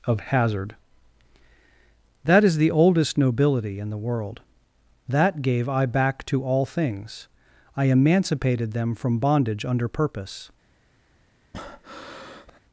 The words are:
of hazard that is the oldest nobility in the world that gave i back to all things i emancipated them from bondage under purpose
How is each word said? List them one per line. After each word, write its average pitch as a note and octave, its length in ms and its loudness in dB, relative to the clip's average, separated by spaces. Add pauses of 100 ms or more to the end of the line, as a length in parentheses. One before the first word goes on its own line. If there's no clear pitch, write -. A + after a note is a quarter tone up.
of A2+ 120 0
hazard G#2+ 560 -2 (1500)
that F#3 180 6
is F3 140 4
the D#3 140 4
oldest E3 460 4
nobility B2+ 640 0
in G#2 100 -6
the G#2+ 80 -6
world A2 440 -6 (680)
that D#3 340 0
gave B2 260 0
i C3+ 180 0
back C3 400 -2
to C3+ 180 -2
all C3 220 0
things A2 600 -6 (480)
i C#3 100 0
emancipated C3 880 2
them A#2 220 -2
from A#2 240 -2
bondage B2 460 0
under B2 220 -2
purpose - 640 -6 (2250)